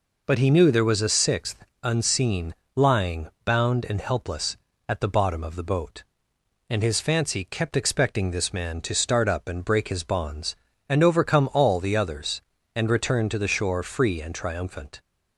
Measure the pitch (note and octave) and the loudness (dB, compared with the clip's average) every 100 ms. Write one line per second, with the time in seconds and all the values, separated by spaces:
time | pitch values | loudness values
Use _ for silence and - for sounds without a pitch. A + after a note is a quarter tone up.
0 | _ _ - B2+ C3+ D#3 F3 A#2 A2+ G#2 | _ _ -2 2 6 8 8 6 2 2
1 | G#2+ - - G#2+ - - - _ A#2+ A#2 | 2 0 0 -2 -4 -14 -20 _ -2 0
2 | - - B2 F#2+ E2 - _ - C3+ A#2+ | 0 0 0 0 -4 -12 _ 2 4 4
3 | F2+ E2 D#2 _ - A#2 A#2+ B2 - G#2 | 0 -4 -10 _ -2 2 2 0 -2 -4
4 | - B2+ - D#2+ - - _ _ - A2 | -2 -4 -4 -6 -6 -8 _ _ -8 -4
5 | G2+ G#2+ G2 E2+ E2 E2+ E2+ F#2 D2+ - | 0 2 2 -2 -6 -8 -2 -4 -4 -14
6 | - _ _ _ _ _ _ A2 A2+ - | -20 _ _ _ _ _ _ -2 0 0
7 | - D#3+ D3 G2+ F#2 - E3 - - - | 0 -2 -2 -4 -8 -6 -4 -2 -2 0
8 | B2+ - F#2+ F2 - F#2+ E2+ E2 - E2+ | 0 0 -2 -2 -4 -4 -4 -6 -4 -4
9 | - A#2+ G#2 E2+ - F2 F2+ G#2+ - F#2 | 0 0 2 -2 -4 -6 0 0 0 -6
10 | - F#2+ D#2 D2+ D#2 - _ _ - C#3+ | -2 -4 -4 -8 -10 -12 _ _ -2 4
11 | E3+ E3 D#3 D3+ C3+ C#3 C3 F2+ G2 G#2+ | 4 4 2 2 2 2 2 2 0 0
12 | F#2 D2 D2 - _ _ _ A#2 A2+ A#2 | 0 -4 -8 -8 _ _ _ -4 0 0
13 | - B2 A2 G#2 G2+ - G2 F2+ F2 - | 2 0 0 -2 -2 0 0 -2 -4 0
14 | A#2+ E2+ D#2+ F2 F2+ E2+ F#2 - C#2+ - | 0 0 -6 -6 -6 -4 -6 -8 -16 -20
15 | _ _ _ | _ _ _